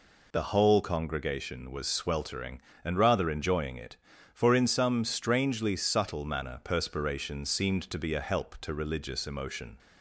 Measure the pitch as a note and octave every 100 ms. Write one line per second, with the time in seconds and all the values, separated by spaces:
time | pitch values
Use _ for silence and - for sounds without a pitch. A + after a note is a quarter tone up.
0 | _ _ - E2+ D2+ G2+ G#2+ G#2 - E2
1 | D#2+ D#2 D2 C#2 - B1+ B1+ C2+ C2+ -
2 | - E2 C#2+ C2 B1 B1+ - - E2+ F2
3 | A#2 A2+ E2 D2+ E2+ F2+ C#2 B1 A#1 -
4 | _ - - - A#2+ B2 B2 - B2 A#2+
5 | A2+ - - B2 C#3 A#2 A2 F#2 - A2+
6 | G2 D2+ D2 C#2 C2 B1 - F2 - D#2
7 | D2 C#2+ - C#2+ C#2+ - G2 F#2+ - F2
8 | D#2+ D2+ C#2+ F#2 - - - D2+ D2+ D#2
9 | C#2 C2 D2+ C#2 C2+ - A#1+ G#1+ - -